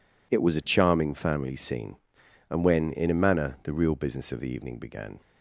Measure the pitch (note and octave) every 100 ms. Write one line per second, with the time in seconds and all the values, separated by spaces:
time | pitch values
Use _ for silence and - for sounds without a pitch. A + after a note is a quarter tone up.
0 | _ _ _ A#2 E2+ D#2 - - F2+ E2+
1 | D2+ D2 E2+ D2+ C2 C2+ - A#1+ G#1 G1+
2 | _ _ _ _ _ E2 F2 E2 D#2+ C2+
3 | E2+ E2+ G2 E2+ C#2+ C2 - D2+ E2 C#2+
4 | C#2+ C2+ - A#1+ C2 B1 B1+ A#1 A#1 G#1
5 | G#1 G1+ _ _